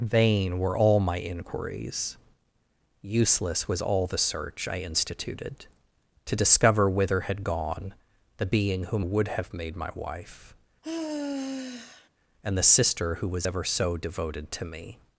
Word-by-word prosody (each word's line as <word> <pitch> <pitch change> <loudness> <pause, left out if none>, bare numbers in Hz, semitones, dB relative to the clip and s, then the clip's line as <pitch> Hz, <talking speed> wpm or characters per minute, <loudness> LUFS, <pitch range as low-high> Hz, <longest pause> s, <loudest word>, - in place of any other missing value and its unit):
Vain 105 -5 +2
were 90 0 -1
all 105 -2 +5
my 90 -3 -1
inquiries 85 0 -7 0.9
useless 110 +3 +2
was - - -2
all 95 -3 0
the - - -6
search - - -1
I 90 - -5
instituted 80 -3 -4 0.6
to - - -3
discover 105 -4 +7
whither 95 -1 +1
had 100 +2 -6
gone 85 +3 -5 0.4
the - - -3
being 95 -3 0
whom 100 0 -3
would 105 +4 -1
have 90 - -6
made 80 -1 -9
my - - -7
wife, - - -12 1.9
and 100 -3 -3
the 90 - +1
sister 85 -1 +7
who 100 - -5
was 90 0 -3
ever 90 -1 -3
so 85 -2 0
devoted 80 -2 -7
to - - -6
me! 80 0 -14
95 Hz, 140 wpm, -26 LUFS, 85-100 Hz, 1.9 s, discover